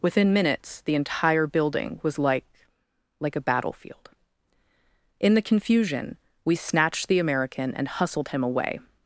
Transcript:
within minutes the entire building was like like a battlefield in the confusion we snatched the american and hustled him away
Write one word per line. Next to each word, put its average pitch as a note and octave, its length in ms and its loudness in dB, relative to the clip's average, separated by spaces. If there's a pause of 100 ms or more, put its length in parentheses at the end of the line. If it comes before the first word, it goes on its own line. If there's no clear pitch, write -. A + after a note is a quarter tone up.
within G3 320 2
minutes F3+ 480 0
the D3+ 140 -2
entire D#3+ 520 2
building D3+ 540 -2
was D#3 160 -2
like C#3 280 0 (720)
like D3+ 160 -4
a D3 60 -4
battlefield - 720 -4 (1080)
in G3+ 160 4
the G#3+ 80 4
confusion G#3+ 760 0 (280)
we E3+ 100 2
snatched - 540 0
the F#3 100 4
american C3+ 560 -2
and C#3 140 -4
hustled - 420 -2
him C3 160 -2
away B2+ 340 -2 (260)